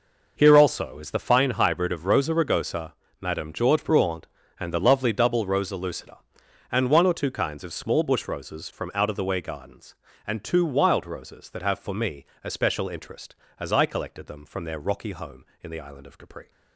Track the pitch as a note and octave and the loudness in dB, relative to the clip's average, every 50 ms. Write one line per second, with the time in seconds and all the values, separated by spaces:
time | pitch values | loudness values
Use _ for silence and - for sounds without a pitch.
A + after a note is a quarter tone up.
0 | _ _ _ _ _ _ _ - D3 D3+ D3 D3 D3+ C3+ - - - - - D2 | _ _ _ _ _ _ _ 6 8 10 10 10 8 6 4 -4 -8 -8 -8 -14
1 | D#2 - - A2+ - - B2 B2+ C#3 C3 A2 G#2+ G#2+ F2+ E2 D#2 F2+ F2+ F2+ D#2 | -12 -6 -6 -6 2 4 4 4 4 2 2 2 2 2 2 0 0 -2 -2 -2
2 | D#2+ F#2 G#2+ C3 C3+ D3 D#3+ E3 D#3+ - G2 E2+ D#2 - - E2+ D#2+ D#2 _ _ | 2 4 4 4 4 2 0 0 2 2 2 0 0 -2 -6 -6 -8 -8 _ _
3 | _ _ _ _ F#2+ F2+ F2 E2+ D#2 D#2 D#2 - A#2 B2 D3+ D3+ - - E3 C#3+ | _ _ _ _ -4 -4 -4 -4 -4 -8 -4 0 2 2 2 2 2 2 4 4
4 | G#2 E2+ E2 E2 - _ _ _ _ _ _ - F#2 E2+ E2 E2+ F2+ A#2 C#3 C3 | 4 2 -2 -6 -12 _ _ _ _ _ _ -8 -6 -2 -2 4 6 6 4 6
5 | B2+ A#2+ G#2 - A#2 A#2+ A#2+ A#2 G#2 F#2 G2 G2 G2+ - G2+ F2+ F2+ F2+ E2+ - | 4 -2 2 2 2 2 2 0 0 0 0 0 0 -2 -6 -4 -4 -6 -6 -8
6 | - - - - _ _ _ _ _ _ _ _ _ _ - B2+ C3 B2 C#3+ E3 | -12 -16 -20 -20 _ _ _ _ _ _ _ _ _ _ 0 0 2 4 4 4
7 | F3+ F#3 E3+ - - C3+ - - F2+ D#2 D2 D2+ F#2 F2 - - - A2 A#2+ D3+ | 4 4 0 0 -2 -4 -2 -4 -4 -4 -6 -10 -12 -10 -12 -10 -2 0 0 0
8 | D#3+ C#3+ - A2 - - E2 C#2+ C2+ - D#2+ D#2+ E2 - _ - F#2 F2+ - G2+ | 2 2 0 0 0 -6 -6 -6 -8 -12 -12 -12 -12 -14 _ -8 -8 -4 0 0
9 | G#2 G#2 G2+ G2+ F#2+ F#2+ F#2+ F#2 E2+ E2 D2+ C#2 C2 C2+ B1+ A#1 - - _ _ | 0 0 0 -2 -2 -2 -2 -2 -4 -6 -10 -10 -12 -18 -20 -20 -20 -20 _ _
10 | _ _ _ _ _ - A2 A2 - - - F3+ F3 D#3 B2 C3+ E3+ F#3 C#3 F#2+ | _ _ _ _ _ -6 -6 -6 -4 0 0 2 2 2 2 2 2 4 2 0
11 | - F2 E2 C2+ C2+ - F2 - - - - G2 F2+ G2+ G2 - - - G2 G#2 | -2 -6 -10 -10 -10 -14 -18 -18 -20 -14 -12 -4 -2 -2 -2 -2 -4 -6 -4 -2
12 | A#2 F#2+ D2 C#2+ - _ _ _ - G2+ - - A#2+ G#2+ - - G2 F#2 F2 E2 | -2 -4 -4 -8 -16 _ _ _ -10 -10 -4 -2 -2 -2 0 -2 -4 -4 -6 -10
13 | - - - - - - - _ _ _ _ _ F2 F2 G2+ B2 D#3 D3+ - - | -10 -14 -18 -18 -18 -20 -20 _ _ _ _ _ -4 0 2 2 0 0 -2 -6
14 | D2+ C2 _ - - - D#2 D2 D2 _ - F#2+ E2+ E2 D#2+ D2+ D2+ G2 G2+ - | -6 -6 _ -14 -12 -12 -14 -14 -14 _ -10 -8 -6 -6 -6 -4 -4 -4 -4 -4
15 | - G#2+ F2+ D#2+ E2 C#2+ C2 C2 - _ _ _ - E2+ D#2+ D#2+ C#2+ C#2+ C#2+ C#2 | -6 -10 -8 -8 -10 -12 -12 -18 -20 _ _ _ -12 -10 -10 -10 -10 -12 -16 -16
16 | C#2 C#2+ - _ - _ - D2 D2 _ _ _ _ _ _ | -18 -18 -20 _ -20 _ -18 -18 -18 _ _ _ _ _ _